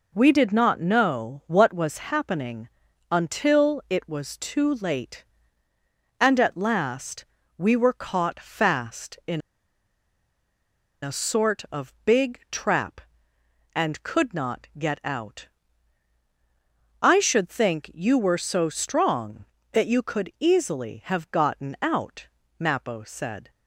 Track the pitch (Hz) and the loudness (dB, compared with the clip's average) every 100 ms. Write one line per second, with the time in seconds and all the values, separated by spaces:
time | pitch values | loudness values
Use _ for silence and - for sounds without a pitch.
0 | _ 190 277 294 233 214 233 - 170 226 | _ 4 4 6 4 4 2 0 2 2
1 | 202 127 113 143 - 175 220 175 156 - | 2 0 -6 -12 0 4 4 4 -4 -4
2 | - 302 285 175 123 117 113 _ _ _ | -6 -4 -4 -6 -6 -10 -14 _ _ _
3 | _ 175 170 - 294 294 294 294 _ 185 | _ -2 -2 -2 2 4 4 0 _ -4
4 | - 147 143 - - - 294 262 190 135 | -4 -8 -8 -12 -6 0 0 0 -2 -4
5 | 113 - _ _ _ _ _ _ _ _ | -6 -18 _ _ _ _ _ _ _ _
6 | _ _ 254 254 214 165 208 214 135 131 | _ _ 4 4 2 0 -2 0 -2 -6
7 | - - _ _ _ - 190 240 247 - | -12 -16 _ _ _ -4 0 4 2 0
8 | - 190 170 - - - 208 143 117 - | -4 -2 -2 -6 -20 0 2 2 -4 -14
9 | - - - 160 - _ _ _ _ _ | -18 -14 -8 -8 -8 _ _ _ _ _
10 | _ _ _ _ _ _ _ _ _ _ | _ _ _ _ _ _ _ _ _ _
11 | 139 - - 226 220 202 - 147 131 _ | -10 -6 -2 0 0 -2 -8 -10 -10 _
12 | - 247 269 240 _ - - 165 98 - | 2 2 2 -6 _ -6 0 0 -2 -12
13 | _ _ _ _ _ _ _ 160 160 147 | _ _ _ _ _ _ _ -4 -4 -4
14 | - 320 277 165 127 120 - 151 156 147 | -4 -2 0 -2 -6 -6 -14 -6 -6 -4
15 | 139 131 107 - - _ _ _ _ _ | -6 -8 -8 -16 -20 _ _ _ _ _
16 | _ _ _ _ _ _ _ _ _ _ | _ _ _ _ _ _ _ _ _ _
17 | 262 370 - 233 180 - 214 160 - 160 | 4 4 4 0 0 0 0 0 -8 -4
18 | 196 269 196 175 - 185 160 - - 294 | 2 2 2 0 -2 -2 -2 -2 -4 0
19 | 370 139 107 107 - _ _ 226 208 247 | 0 0 -6 -14 -20 _ _ 0 2 0
20 | - 214 190 _ 320 370 - 143 113 107 | -2 -6 -6 _ 2 2 0 -6 -8 -12
21 | - 180 156 175 147 - 139 135 311 254 | -4 -6 -2 2 2 0 -10 -6 -2 -2
22 | 190 - - _ _ _ 160 135 - 113 | -4 -14 -20 _ _ _ -2 -2 -6 -12
23 | 107 - 123 101 117 _ | -12 -10 -8 -8 -16 _